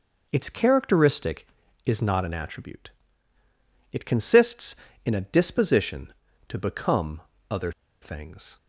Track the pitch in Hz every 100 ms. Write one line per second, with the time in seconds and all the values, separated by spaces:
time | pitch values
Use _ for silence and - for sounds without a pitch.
0 | _ _ _ 139 - - 233 269 - 175
1 | 147 - - 78 _ _ _ _ - 107
2 | 107 92 90 82 78 - - - - _
3 | _ _ _ _ _ _ _ _ _ 127
4 | - 120 - 233 233 - - - - _
5 | - 104 95 165 180 - 196 120 - 69
6 | 67 _ _ _ _ 92 98 - - 123
7 | 78 78 _ _ _ 98 87 - _ _
8 | - 76 78 85 - -